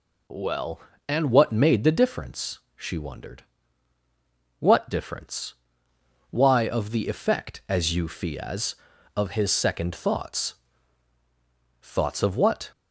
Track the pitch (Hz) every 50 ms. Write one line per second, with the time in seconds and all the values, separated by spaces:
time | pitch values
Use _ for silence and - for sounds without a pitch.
0 | _ _ _ _ _ _ - 87 98 87 78 69 65 82 80 - - - _ _
1 | _ - 143 160 160 135 113 135 147 - 113 107 135 160 135 101 113 156 160 170
2 | 247 247 - - - 58 - - - - - - _ _ _ _ - - 90 80
3 | 73 71 65 - - - 62 - - _ _ _ _ _ _ _ _ _ _ _
4 | _ _ _ _ _ _ _ _ _ _ _ _ - 175 226 - - - 98 78
5 | - - - - - - - - - - - _ _ _ _ _ _ _ _ _
6 | _ _ _ _ _ _ - 113 135 135 131 120 117 104 - 120 104 104 117 113
7 | - - 107 - - - 196 - - - - - _ - 98 92 82 80 85 87
8 | 85 78 - - - 85 73 67 - 58 90 104 - - - _ _ _ _ _
9 | _ _ _ - 104 92 - 110 104 98 - - - 95 - - 85 87 - -
10 | - 196 226 - - - - - - - - _ _ _ _ _ _ _ _ _
11 | _ _ _ _ _ _ _ _ _ _ _ _ _ _ _ _ - - - -
12 | 78 71 - - - 101 90 113 175 220 - - - - _ _ _ _